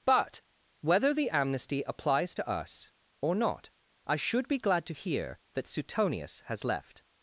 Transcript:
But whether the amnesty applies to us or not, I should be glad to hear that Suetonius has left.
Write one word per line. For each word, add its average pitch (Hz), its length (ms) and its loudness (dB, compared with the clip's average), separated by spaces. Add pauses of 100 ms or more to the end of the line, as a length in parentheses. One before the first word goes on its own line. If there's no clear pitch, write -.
But - 360 2 (400)
whether 180 320 4
the 202 160 2
amnesty 135 560 0
applies 147 500 0
to - 160 -4
us - 420 -4 (300)
or 165 140 0
not, 208 360 -2 (360)
I 151 100 2
should 247 300 0
be 277 120 0
glad 180 280 2
to 165 60 -8
hear 98 460 -4 (140)
that - 140 -4
Suetonius 139 800 -2
has 110 180 -6
left. 98 380 -4 (200)